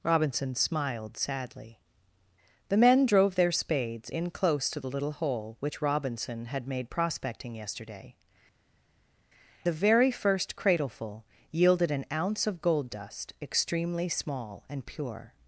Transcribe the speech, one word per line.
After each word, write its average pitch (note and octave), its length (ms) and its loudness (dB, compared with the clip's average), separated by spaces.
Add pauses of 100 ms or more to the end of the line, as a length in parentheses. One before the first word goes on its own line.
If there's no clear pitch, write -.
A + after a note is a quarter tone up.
Robinson D3+ 520 0
smiled B2 600 -2
sadly. A#2+ 640 -6 (880)
The G3 80 4
men B3+ 280 8
drove G3 300 6
their F3 160 4
spades A#2+ 580 -2
in E3+ 240 -4
close D3+ 400 0
to - 80 -6
the C3 100 -6
little C#3 240 -2
hole A2+ 460 -4
which - 220 -4
Robinson C3 680 -2
had B2+ 200 -4
made B2+ 220 -4
prospecting C3 680 -4
yesterday, A2 600 -10 (1500)
the E3+ 60 4
very A3 380 4
first - 460 0
cradleful B2 680 0 (260)
yielded F3 400 4
an C#3 200 0
ounce F#3+ 360 -2
of F#3 160 -4
gold D3+ 260 2
dust - 540 -10
extremely E3+ 680 -2
small B2 600 -6
and C#3+ 180 -6
pure. A2 480 -8 (140)